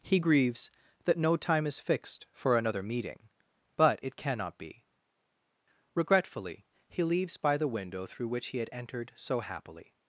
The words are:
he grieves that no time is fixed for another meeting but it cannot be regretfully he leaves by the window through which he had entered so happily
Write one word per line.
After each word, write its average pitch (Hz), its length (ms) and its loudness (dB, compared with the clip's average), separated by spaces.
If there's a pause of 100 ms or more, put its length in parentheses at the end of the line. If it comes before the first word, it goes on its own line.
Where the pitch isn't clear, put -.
he 190 180 2
grieves 143 520 2 (340)
that 175 120 4
no 165 200 2
time 156 300 0
is 147 120 -4
fixed - 520 -2
for 123 260 4
another 110 260 0
meeting 110 460 -6 (460)
but 147 260 4
it 131 140 -6
cannot 107 420 -4
be - 280 -14 (1080)
regretfully 160 720 0 (220)
he - 160 -2
leaves 175 340 0
by 147 200 2
the 147 100 0
window 95 380 -4
through 120 220 -6
which 120 200 -4
he 127 100 -6
had 113 140 -4
entered 120 440 -8
so 123 260 -4
happily 85 520 -12 (160)